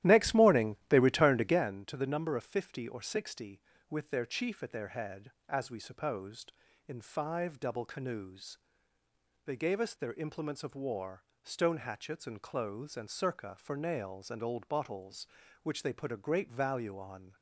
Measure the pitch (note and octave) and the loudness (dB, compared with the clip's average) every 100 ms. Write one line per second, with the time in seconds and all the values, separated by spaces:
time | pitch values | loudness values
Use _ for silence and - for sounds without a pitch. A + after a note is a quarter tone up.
0 | F3 A3 - A3 A3 C3+ A2 G#2 _ C#3 | 10 8 8 8 10 10 4 -4 _ 8
1 | B2+ - D3+ B2 A2 E3+ A#2 G2 G2+ C3+ | 8 8 6 6 4 2 2 -6 -12 -6
2 | C3+ D3+ D#3+ B2+ - G3+ - - A#2 B2 | -2 -2 -2 -4 -2 -4 -4 -10 -8 -8
3 | - G#3+ A3 - G#2 G2 _ _ _ D3+ | -6 -6 -6 -12 -12 -14 _ _ _ -8
4 | - C3 A#2 - B3 - A#2+ A#2 G2+ B2 | -2 -2 -2 -4 -4 -4 -8 -6 -6 -6
5 | G#2 G2 G#2 _ - C#3 - A2+ - - | -6 -10 -16 _ -4 -4 -4 -10 -12 -6
6 | D3+ G#2 F#2+ A2+ - _ _ _ - B2 | -4 -4 -6 -14 -18 _ _ _ -14 -12
7 | - - D3+ E3+ F3 C#3 C3 A#2+ A#2 - | -6 -6 -4 -4 -4 -4 -4 -4 -6 -6
8 | C3 A2 F#2+ F#2 - - _ _ _ _ | -6 -6 -8 -14 -18 -18 _ _ _ _
9 | _ _ _ _ - B2 D#3+ G3+ A3+ - | _ _ _ _ -10 -2 0 0 -2 -4
10 | A#2+ C3 D#3 - D3+ C#3 D3 C3+ C3+ G#2 | -8 -4 -6 -4 -6 -6 -10 -6 -4 -4
11 | F#2 F#2+ _ _ - - E3+ D#3+ A#2+ G#2+ | -6 -12 _ _ -16 2 2 2 -6 -8
12 | - C3+ - G#2+ - C#3 G#2+ G#2 D3 B2 | -8 -8 -8 -10 -6 -4 -4 -6 -8 -10
13 | G#2+ - F#3 - G2+ G2 - C#3+ E3 D3 | -10 -2 -2 -2 -12 -14 -8 -6 -2 -4
14 | F#2+ F#2+ F#2+ A#2 A#2 A#2+ - D3+ C#3+ G2 | -6 -10 -10 -6 -4 -4 -2 -4 -2 -10
15 | F#2+ G2 - - - - D#3+ D3 C#3+ A#2 | -10 -16 -18 -20 -20 -10 -6 -2 -4 -4
16 | C#3+ A2+ C#3+ E3+ G3 A#2+ C3+ C3 G#2+ G2 | -6 -6 -2 -2 -2 -2 0 0 -4 -8
17 | F#2+ F#2+ F#2 G2 | -12 -14 -18 -20